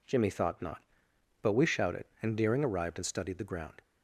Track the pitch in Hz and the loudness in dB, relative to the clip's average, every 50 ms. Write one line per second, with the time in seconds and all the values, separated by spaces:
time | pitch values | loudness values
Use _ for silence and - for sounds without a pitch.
0 | _ - - 127 110 98 - - 98 85 82 - 90 80 - - _ _ _ _ | _ 0 2 2 2 2 2 0 -2 -2 -2 -4 -8 -10 -10 -12 _ _ _ _
1 | _ _ _ _ _ _ _ _ - 113 101 120 156 - - - 104 90 92 95 | _ _ _ _ _ _ _ _ 0 2 4 4 4 4 2 0 0 0 0 -4
2 | - _ _ _ - 110 107 107 110 107 117 139 151 127 98 90 85 85 82 - | -10 _ _ _ -4 -2 0 2 2 2 2 2 2 0 0 0 -2 -4 -4 -6
3 | 90 - - - 90 95 92 - 107 - 95 85 80 78 - - _ _ _ _ | -8 -6 -4 -4 -6 -6 -6 -8 -6 -6 -6 -6 -6 -10 -14 -20 _ _ _ _